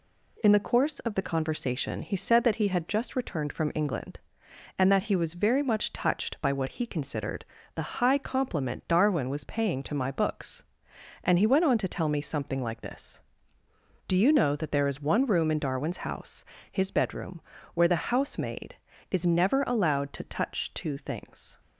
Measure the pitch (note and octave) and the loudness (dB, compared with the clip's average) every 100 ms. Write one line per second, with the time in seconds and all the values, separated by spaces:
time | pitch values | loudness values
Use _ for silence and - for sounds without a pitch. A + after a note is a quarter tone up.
0 | _ _ _ - G#3 G#3 G#3 A#3+ D4+ - | _ _ _ 2 6 6 4 2 2 0
1 | A3 G3+ - E3 D#3 D#3 B2+ B2+ - G2 | -2 -2 0 -2 0 -2 -2 -2 -2 -4
2 | D3 G3 - A#3 A#3 G#3 G#3 F3+ D#3+ G#3 | -2 -4 4 4 4 2 0 0 0 -2
3 | - C4 - D#3+ D3 - F3 - D3+ A#2 | -2 -6 -4 -4 -4 -2 -2 0 -2 -2
4 | - - _ _ _ - - - F#3 G3 | -6 -14 _ _ _ -20 -14 2 4 4
5 | F#3+ F#3 E3 F3 G3+ C4+ C#4 A3 - - | 2 0 0 0 0 2 0 -2 -4 -2
6 | D#3 - - - C#3 C#3 C3 - A#3+ E3 | -2 -2 -6 -4 -2 -2 -4 -4 -4 -4
7 | C#3 A2 - - - - - - D3 - | -4 -4 -4 -6 -10 -20 -12 -8 -6 0
8 | B3 C#4 - C4 C4 D3+ B2+ - - E3+ | 2 2 0 -2 0 -2 -2 -4 0 2
9 | G#3 F3+ B2+ C#3+ - - A3 C3+ - D3 | 4 2 -2 -4 -4 -2 0 0 -2 -2
10 | C3 C#3 G#3+ - - - _ _ _ - | -2 0 -2 -2 -12 -12 _ _ _ -20
11 | - - - F3+ G#3+ C#4 E4+ A#3+ F#3 - | -20 -6 2 4 4 4 4 2 0 0
12 | D#3 D3 - D3 C#3 C3+ A#2+ A2+ - - | 0 0 -2 -6 -4 -4 -4 -6 -10 -12
13 | - - _ _ _ _ _ _ _ _ | -18 -20 _ _ _ _ _ _ _ _
14 | - F#3 A#3+ D#4 D3 D3 D#3 C#3+ C#3+ C3+ | 0 4 6 6 4 2 0 2 0 0
15 | C#3+ G3+ C4 F3+ D#3 D#3 C#3+ C3 D3+ F3 | 0 2 4 2 2 0 0 -2 -2 -4
16 | D3+ C#3+ - - - - - - F#3+ D#3+ | -6 -8 -8 -10 -12 -20 -8 -4 0 0
17 | B2+ A#2+ G#2 E3+ - - - - E3+ E3+ | 0 -4 -8 -10 -16 -20 -10 2 2 2
18 | - B3+ C#4 - B2 C#2 G1+ - _ - | 0 0 0 -2 -4 -6 -10 -16 _ -20
19 | - F3+ F3 E3+ F#3+ C4+ C#4 A#3+ E3+ C#3+ | -4 0 2 4 4 2 0 2 2 0
20 | C#3+ - - - - - - - D#3+ C#3 | -2 -6 -8 -4 -4 -4 -6 -6 -4 -6
21 | - A#2 - - - - _ | -6 -8 -8 -14 -14 -16 _